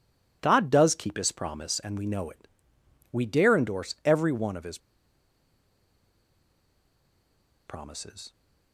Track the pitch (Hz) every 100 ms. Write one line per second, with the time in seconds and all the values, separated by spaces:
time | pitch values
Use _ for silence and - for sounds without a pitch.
0 | _ _ _ _ 147 233 160 143 160 -
1 | 104 - 92 - 82 76 76 - 104 101
2 | 101 101 80 - _ _ _ _ _ _
3 | _ 120 117 139 214 208 110 95 - -
4 | 147 156 165 123 107 92 85 - _ _
5 | _ _ _ _ _ _ _ _ _ _
6 | _ _ _ _ _ _ _ _ _ _
7 | _ _ _ _ _ _ - 82 73 -
8 | - - - _ _ _ _